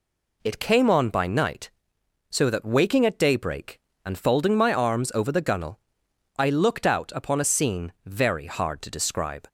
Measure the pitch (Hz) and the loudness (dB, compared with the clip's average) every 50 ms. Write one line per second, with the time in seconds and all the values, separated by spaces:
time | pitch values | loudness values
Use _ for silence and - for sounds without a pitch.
0 | _ _ _ _ _ _ _ _ _ 110 - - - - 214 247 262 233 185 151 | _ _ _ _ _ _ _ _ _ -6 -4 -4 0 2 4 4 6 6 4 4
1 | 127 110 - 98 90 90 98 143 143 90 - - - - _ _ _ _ _ _ | 4 2 0 -2 -2 0 0 0 0 -2 -4 -10 -18 -20 _ _ _ _ _ _
2 | _ _ _ _ _ _ - - 156 123 110 101 - 110 113 135 170 202 - 269 | _ _ _ _ _ _ -2 0 0 0 0 -2 -2 0 2 2 2 4 4 2
3 | 240 220 - _ 165 143 135 117 - 87 71 71 - - - _ _ _ _ _ | 2 2 2 _ 2 2 2 0 -2 -6 -6 -6 -10 -16 -20 _ _ _ _ _
4 | _ 95 95 - - 123 120 151 151 196 214 214 220 226 - 120 123 117 113 117 | _ -8 -8 -2 0 2 2 2 2 2 2 2 2 2 2 0 0 0 0 -2
5 | 131 - - 110 107 135 143 180 160 - 104 90 82 78 - _ _ _ _ _ | -2 -2 -2 -2 -2 0 -2 -2 0 0 -2 -2 -4 -10 -12 _ _ _ _ _
6 | _ _ _ _ _ _ _ - 135 143 143 147 185 233 226 - - 175 120 87 | _ _ _ _ _ _ _ -2 0 0 2 2 2 2 0 0 0 0 0 0
7 | - - - 131 - - 143 143 143 - - - 160 123 95 87 85 82 - _ | -2 -6 -10 -10 -4 -2 -2 0 0 0 0 0 0 0 0 -2 -6 -8 -10 _
8 | _ 98 95 104 131 117 92 76 71 85 - - 92 78 76 71 - - - 80 | _ -14 -2 0 2 2 2 -2 -6 -10 -4 -4 -2 -2 -4 -6 -10 -12 -6 -6
9 | - - - 92 82 76 71 71 - - | -6 -4 -2 -4 -4 -4 -6 -10 -16 -18